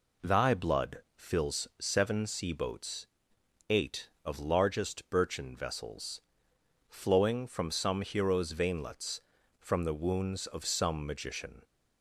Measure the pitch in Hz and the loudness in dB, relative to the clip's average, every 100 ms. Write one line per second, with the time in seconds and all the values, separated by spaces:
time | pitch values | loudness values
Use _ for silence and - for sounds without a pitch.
0 | _ _ 87 98 131 104 87 69 65 - | _ _ 4 6 6 2 4 2 2 -6
1 | _ _ - 87 73 - - _ - 101 | _ _ -2 0 0 -4 -8 _ 0 2
2 | 101 107 107 - 90 76 64 57 - - | 2 0 -2 -4 -6 -2 -4 -4 -10 -12
3 | - _ _ _ _ _ _ 107 69 - | -14 _ _ _ _ _ _ 2 2 -8
4 | - _ 80 71 73 87 101 107 98 - | -12 _ -8 -6 2 4 4 2 -4 -8
5 | - 90 90 - 65 64 64 - 58 52 | 0 2 2 -2 -10 -8 -8 -6 -10 -10
6 | - - _ _ _ _ _ _ _ - | -12 -12 _ _ _ _ _ _ _ -6
7 | - 95 104 120 123 - 85 - 101 95 | 4 6 6 0 -6 -4 -2 0 0 0
8 | 98 104 98 92 82 80 90 85 71 - | -2 0 2 2 0 0 0 0 -6 -8
9 | - - _ _ _ _ - 90 82 76 | -8 -8 _ _ _ _ -2 0 0 0
10 | 85 92 95 95 - - - - 90 80 | 0 0 -2 -4 -8 -6 -4 0 0 0
11 | 73 73 67 - - 58 _ _ _ _ | -4 -6 -8 -8 -12 -16 _ _ _ _